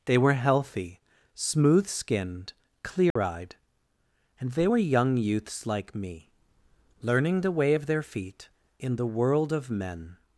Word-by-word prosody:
They 125 -2 +4
were 140 +3 +6
healthy, 130 -9 0 0.4
smooth 155 +6 +4
skinned, 95 - -4 0.3
clear 180 - +2
eyed, 90 -2 -5 0.8
and 130 -1 -5
they 165 +7 +2
were 210 - +2
young 125 +1 +4
youths 105 0 -3
like 105 -2 -4
me, 90 -7 -10 0.7
learning 140 +11 +2
the 190 0 0
way 150 -3 +3
of 155 -1 0
their 155 0 0
feet 100 -10 -10 0.3
in 130 -2 -3
the 120 0 -2
world 135 +7 +1
of 145 -5 -3
men. 90 -5 -7
125 Hz, 145 wpm, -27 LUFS, 100-150 Hz, 0.8 s, were